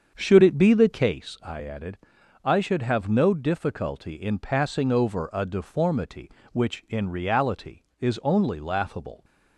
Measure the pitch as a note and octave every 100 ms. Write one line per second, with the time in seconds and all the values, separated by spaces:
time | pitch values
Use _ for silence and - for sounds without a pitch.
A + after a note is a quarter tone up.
0 | _ - - G3 F#3 C#3+ G3 A3+ A3+ -
1 | A#2+ D2 - - F2 D#2 D2 D2 E2 G2+
2 | _ _ _ _ C3 F3 F#3+ F3+ A#2 A#2
3 | G2 A2 F3 F3+ C3+ E3+ D3+ - D#2 C#2+
4 | F#2 D2 F#2+ G#2 - C3+ D3 - C3+ B2
5 | A#2+ G2 - G2 G2 F#2+ - - F3 C#3+
6 | - - - _ - A#2 A#2 - _ A2
7 | G2 F2 F#2 A#2 C#3 G2 - - _ _
8 | B2 A2 C#3 G3 E3 D#2+ D#2 F#2+ F#2 -
9 | C#2 - _ _ _